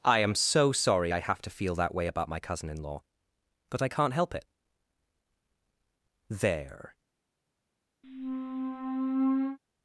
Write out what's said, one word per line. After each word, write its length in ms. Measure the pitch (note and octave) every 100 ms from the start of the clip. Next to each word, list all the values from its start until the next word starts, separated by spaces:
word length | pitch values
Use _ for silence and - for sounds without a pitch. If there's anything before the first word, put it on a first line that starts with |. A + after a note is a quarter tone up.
I 160 | B2+ A2+
am 140 | G#2
so 380 | G#2 - D#3+ C#3+
sorry 420 | C3 - F#2+ F2
I 80 | F2
have 220 | F#2+ F#2+
to 80 | -
feel 260 | - F#2+
that 200 | F2 E2+
way 120 | F2+
about 240 | E2+ E2 D#2
my 100 | D#2+
cousin 300 | - F2 D#2+
in 140 | D#2
law, 200 | D2+ C#2+ _ _ _ _ _ _ _
but 100 | B2
I 80 | C3
can't 240 | - D3
help 220 | C#3 F3
it. 100 | E2+ - _ _ _ _ _ _ _ _ _ _ _ _ _ _ _ _ _ _
There 640 | G#2 G#2+ D#2+ C#2 - - _ _ _ _ _ _ _ _ _ _ _ C4 C4 C4 C4 C4 C4 C4 C4 C4 C4 C4 C4 C4 C4+ C4+ C4+ _ _